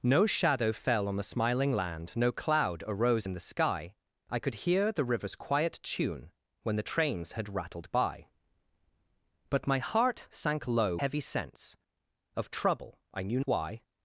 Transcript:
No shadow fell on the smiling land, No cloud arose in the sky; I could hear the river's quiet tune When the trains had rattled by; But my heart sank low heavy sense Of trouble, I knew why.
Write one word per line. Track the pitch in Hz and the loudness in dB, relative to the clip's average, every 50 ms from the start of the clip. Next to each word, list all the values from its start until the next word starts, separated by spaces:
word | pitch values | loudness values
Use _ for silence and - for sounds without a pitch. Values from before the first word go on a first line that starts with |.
| - | 4
No | 123 131 156 208 | 6 6 6 6
shadow | 208 - - - 160 139 120 120 110 110 | 4 4 2 2 2 2 2 2 0 0
fell | - - 131 120 107 101 | 0 0 0 2 2 2
on | 101 98 | 0 0
the | 101 98 - | 0 -2 -2
smiling | - 117 113 120 123 127 139 143 | 0 0 2 2 2 2 2 2
land, | 127 104 90 87 82 80 82 82 - | 2 0 0 -2 -4 -6 -8 -4 0
No | 113 120 123 | 2 2 2
cloud | - - - - 151 156 131 95 87 82 - | 0 0 0 2 2 2 2 0 -2 -4 -4
arose | - 104 98 113 123 120 113 107 | -4 0 2 2 4 4 2 0
in | 101 | -2
the | 90 90 - | -2 -2 -2
sky; | - - - 165 143 95 80 78 90 - _ _ _ _ _ _ _ | -2 0 0 0 0 0 -2 -6 -10 -14 _ _ _ _ _ _ _
I | 113 120 | -6 -2
could | - 139 113 - | -2 -4 -4 -2
hear | - 175 175 190 202 214 | 0 2 2 2 2 0
the | 220 - | 0 0
river's | 135 120 120 107 - 98 - | 0 0 0 0 0 -2 -4
quiet | _ - - 139 143 160 170 - - | _ -2 0 0 2 2 0 -4 -6
tune | - - - - 160 104 80 67 64 78 _ _ _ _ _ _ | -6 -4 -2 0 0 0 0 -4 -8 -14 _ _ _ _ _ _
When | _ 113 107 | _ 0 0
the | 107 104 - | 0 -2 -2
trains | - - 160 151 110 87 85 - | 0 0 0 0 0 -2 -4 -4
had | - 113 104 104 | -4 -6 -6 -4
rattled | 98 98 85 - - 85 80 - | -4 -6 -6 -4 -10 -10 -8 -2
by; | - 123 123 87 71 73 - _ _ _ _ _ _ _ _ _ _ _ _ _ _ _ _ _ _ _ _ _ _ _ _ _ | 0 0 2 0 -2 -8 -16 _ _ _ _ _ _ _ _ _ _ _ _ _ _ _ _ _ _ _ _ _ _ _ _ _
But | - 135 - | -2 0 2
my | 143 135 131 | 2 0 0
heart | - - - 220 240 262 240 - - _ | -2 0 2 2 2 2 0 -2 -10 _
sank | - - - 151 151 151 - 123 | -8 -4 -2 0 -2 -2 0 0
low | 117 117 110 95 87 87 | 2 2 4 2 2 0
heavy | 123 139 139 147 | 0 -2 0 -2
sense | 135 - - 123 82 67 - - - - - _ _ _ _ _ _ _ _ _ _ _ _ | -2 0 -2 -2 -4 -4 -6 -6 -6 -6 -6 _ _ _ _ _ _ _ _ _ _ _ _
Of | - 110 - | -6 -4 -4
trouble, | - - - 196 160 - - 53 - _ _ _ | -6 0 0 0 0 0 -4 -16 -16 _ _ _
I | - 95 95 | -8 -6 -4
knew | 98 117 131 | -2 -2 -2
why. | 139 - 120 87 80 80 104 113 _ _ _ _ | 0 0 0 0 0 -4 -8 -10 _ _ _ _